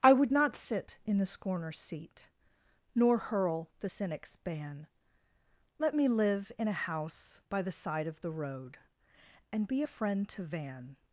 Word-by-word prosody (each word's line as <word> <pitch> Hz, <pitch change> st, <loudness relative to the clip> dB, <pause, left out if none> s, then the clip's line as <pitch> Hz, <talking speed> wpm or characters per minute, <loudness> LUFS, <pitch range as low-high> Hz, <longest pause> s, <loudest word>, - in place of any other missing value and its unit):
I 265 Hz, 0 st, +14 dB
would 270 Hz, 0 st, +5 dB
not 290 Hz, +1 st, +6 dB
sit -, -, -4 dB
in 210 Hz, -2 st, +3 dB
the 195 Hz, -, +2 dB
scorner's 180 Hz, -5 st, -4 dB
seat 165 Hz, 0 st, -10 dB, 0.7 s
Nor 240 Hz, 0 st, +7 dB
hurl 170 Hz, -7 st, 0 dB
the 200 Hz, -, -3 dB
cynic's 185 Hz, -5 st, -5 dB
ban 150 Hz, -3 st, -7 dB, 0.9 s
Let 310 Hz, -1 st, +2 dB
me 290 Hz, -2 st, +5 dB
live 210 Hz, -2 st, +3 dB
in 225 Hz, -1 st, +1 dB
a 205 Hz, -, -1 dB
house 160 Hz, -2 st, -5 dB
by 200 Hz, -1 st, 0 dB
the 190 Hz, 0 st, -4 dB
side 155 Hz, -1 st, -2 dB
of 160 Hz, -1 st, -7 dB
the 170 Hz, -, -4 dB
road 135 Hz, -3 st, -7 dB, 0.7 s
And 215 Hz, -1 st, 0 dB
be 265 Hz, +5 st, +1 dB
a 300 Hz, -, +1 dB
friend 205 Hz, -7 st, -1 dB
to 200 Hz, -, -7 dB
van. 140 Hz, -6 st, -8 dB
190 Hz, 165 wpm, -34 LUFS, 155-220 Hz, 0.9 s, I